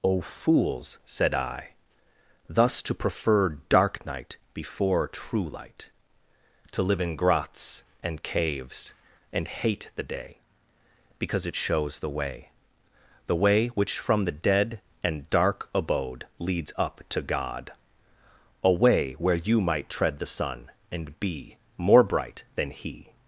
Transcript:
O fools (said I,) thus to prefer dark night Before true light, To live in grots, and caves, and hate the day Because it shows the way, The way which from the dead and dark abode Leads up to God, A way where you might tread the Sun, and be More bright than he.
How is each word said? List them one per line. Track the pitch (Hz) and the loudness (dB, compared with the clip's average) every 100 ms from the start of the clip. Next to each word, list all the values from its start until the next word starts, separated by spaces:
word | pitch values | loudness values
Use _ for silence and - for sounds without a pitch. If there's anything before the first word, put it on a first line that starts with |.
O | 95 92 | 2 0
fools | 85 - - 165 85 64 - - | -4 -2 2 4 2 -2 -8 -12
(said | - - - | -10 -2 0
I,) | 69 64 64 - _ _ _ _ _ _ _ - | 0 -4 -8 -14 _ _ _ _ _ _ _ -2
thus | 90 123 - | 2 4 2
to | - | 0
prefer | - 101 - - 107 92 | -2 -2 0 2 4 4
dark | 73 _ 95 98 - | -2 _ 4 4 -2
night | - 67 - - _ | -8 -10 -10 -18 _
Before | - 78 - 98 90 76 | -12 -12 -2 2 2 0
true | - - 113 82 | -6 -4 -4 -4
light, | 57 62 - - _ _ _ _ _ _ _ _ | -8 -16 -18 -20 _ _ _ _ _ _ _ _
To | - | 0
live | 92 92 | 2 2
in | 87 76 | 0 2
grots, | 90 78 73 - - - _ _ | 4 2 0 -6 -6 -6 _ _
and | 87 78 | -6 -6
caves, | - 95 82 69 65 - - - _ _ _ | -4 -2 0 -2 -8 -12 -12 -16 _ _ _
and | - 82 | -6 -6
hate | - 117 104 - - | -2 -2 -2 -8 -10
the | |
day | 69 67 62 - _ _ _ _ _ _ _ _ | -8 -10 -10 -20 _ _ _ _ _ _ _ _
Because | 92 98 87 | -4 -2 -4
it | - | -6
shows | - 80 73 - | 0 0 0 -6
the | 78 | -6
way, | 73 71 62 - _ _ _ _ _ _ _ - | -4 -6 -8 -18 _ _ _ _ _ _ _ -2
The | 85 | 2
way | 101 104 123 | 4 4 2
which | 101 101 - | 0 0 -2
from | - 107 | 2 2
the | 90 | 2
dead | 76 104 98 110 113 _ _ | 0 2 2 2 -4 _ _
and | 90 78 71 | -4 -4 0
dark | 90 92 - - | 2 2 0 -4
abode | 98 80 76 65 62 - _ | -4 0 -2 -2 -10 -16 _
Leads | 85 87 78 - | -2 -2 -4 -4
up | 80 - - | -4 -4 -6
to | - | -6
God, | 73 71 64 62 65 - _ _ _ _ _ _ _ _ | -2 -4 -4 -8 -12 -20 _ _ _ _ _ _ _ _
A | 95 | 2
way | 90 123 92 69 | 6 6 4 0
where | 69 87 87 | 0 2 2
you | 85 113 | 4 2
might | 87 78 67 | 2 0 -4
tread | - 85 71 | 0 0 0
the | 73 | -4
Sun, | - 73 60 65 _ _ | -2 -4 -6 -14 _ _
and | 85 76 - | -8 -8 -6
be | 98 78 58 - _ - | -6 -6 -12 -20 _ -4
More | 90 120 | 6 6
bright | 107 82 64 - - | 6 0 -4 -12 -8
than | - 73 | -6 -4
he. | - 82 65 - _ | -6 -10 -10 -18 _